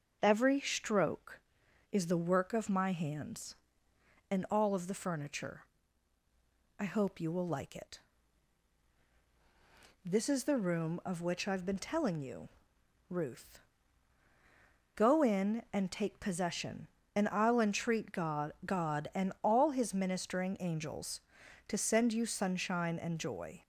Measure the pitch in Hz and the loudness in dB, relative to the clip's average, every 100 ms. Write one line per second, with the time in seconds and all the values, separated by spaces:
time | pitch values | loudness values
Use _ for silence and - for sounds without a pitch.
0 | _ _ 208 214 262 277 - - - 208 | _ _ 4 6 4 4 0 -4 2 2
1 | 160 - - - _ _ _ _ _ 208 | 2 0 -12 -20 _ _ _ _ _ -2
2 | 170 170 170 185 185 226 214 190 190 170 | 2 0 4 2 2 -2 0 0 0 -2
3 | 156 151 - 165 - - _ _ _ _ | -4 -4 -8 -10 -12 -16 _ _ _ _
4 | _ _ _ 196 - 214 214 196 175 196 | _ _ _ -2 0 2 2 0 -4 -6
5 | 190 165 143 - - - - _ _ _ | -4 -4 -6 -8 -10 -12 -20 _ _ _
6 | _ _ _ _ _ _ _ - 202 214 | _ _ _ _ _ _ _ -8 -4 0
7 | 196 - 165 175 180 139 - - - - | 0 0 -4 -2 -2 -4 -6 -14 -16 -18
8 | _ _ _ _ _ _ _ _ _ _ | _ _ _ _ _ _ _ _ _ _
9 | _ _ _ _ _ _ _ - - _ | _ _ _ _ _ _ _ -20 -20 _
10 | 175 202 254 277 - 277 180 170 160 175 | -2 0 2 0 2 0 2 0 -2 -4
11 | - 170 175 175 - 190 180 196 - 320 | -6 -4 -2 -2 -2 -2 -2 -4 -2 0
12 | 262 160 131 90 - - _ _ _ _ | 0 -2 -6 -10 -14 -20 _ _ _ _
13 | _ 180 147 - - - _ _ _ _ | _ -4 -4 -8 -20 -20 _ _ _ _
14 | _ _ _ _ _ - _ _ _ - | _ _ _ _ _ -20 _ _ _ 4
15 | 220 320 262 196 196 226 - 202 185 - | 6 6 6 4 0 -2 -4 -2 -2 -2
16 | 208 - 220 170 175 - 127 - - _ | -4 -4 -6 -2 -2 -4 -8 -10 -14 _
17 | _ 202 208 196 220 240 214 202 - 226 | _ 0 0 2 4 4 2 0 0 -2
18 | - - 165 147 147 - 180 185 160 151 | -2 -4 -2 -2 -4 -8 -4 -2 0 -2
19 | 156 190 190 - 214 233 302 262 226 190 | -2 -2 -2 0 4 6 6 4 0 0
20 | 190 180 - 185 185 196 175 160 156 - | 0 -2 -2 -2 -2 -2 -2 -2 -4 -8
21 | - - _ - - - - 202 - 220 | -8 -12 _ -20 -20 -20 -6 -2 2 4
22 | 233 220 226 - 190 180 - 180 170 165 | 4 2 -2 0 -2 0 -2 0 0 -2
23 | 170 165 156 92 82 - | -4 -4 -4 -4 -8 -10